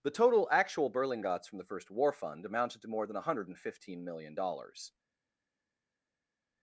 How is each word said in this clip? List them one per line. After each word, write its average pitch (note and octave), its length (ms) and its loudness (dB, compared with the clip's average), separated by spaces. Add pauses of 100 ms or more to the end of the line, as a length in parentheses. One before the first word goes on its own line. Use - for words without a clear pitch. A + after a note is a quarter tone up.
The C#3+ 80 -2
total A3+ 380 6
actual D#3+ 400 4
berlingots A2+ 580 0
from G2+ 120 -10
the F2+ 40 -10
first F#2 280 -10
war B2 200 4
fund D#2+ 320 -8
amounted A#2 380 -2
to A2+ 60 -14
more A2 180 -2
than G#2 80 -10
one G2+ 100 -4
hundred G#2 360 -2
fifteen F#2 440 -10
million D#2+ 320 -10
dollars. D#2 600 -6 (1700)